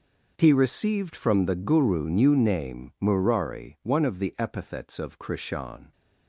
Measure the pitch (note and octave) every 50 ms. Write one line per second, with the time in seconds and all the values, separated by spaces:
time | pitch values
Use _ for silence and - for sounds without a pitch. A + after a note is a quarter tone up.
0 | _ _ _ _ _ _ _ - E3 D#3+ C#3+ C3 C3+ B2 - - - G#3+ G#3+ G3+
1 | G3 E3 - - - A#2+ G#2 G2 F#2 E2+ F#2 F2+ F#2+ A2 D3+ D#3+ C#3 A2 F2+ D#2+
2 | D2 D#2+ E2 G2 B2+ C#3+ D3 C#3 A#2 G#2+ F#2+ E2 C#2+ C2 B1 B1 B1+ C2+ _ _
3 | G2+ G#2 G2+ F#2+ F#2+ A2 A#2 G2+ E2 C2 A#1 A1+ A1+ A#1 - _ _ G#2+ C3 E3
4 | D#3 C3 F#2+ F2+ G2 F2+ - - A#2 A2 - F#2+ E2+ - - C2+ - - - -
5 | - D2 - _ - - E2+ D2 - - - D2 C2 A#1+ A1+ A#1 - - _ _
6 | _ _ _ _ _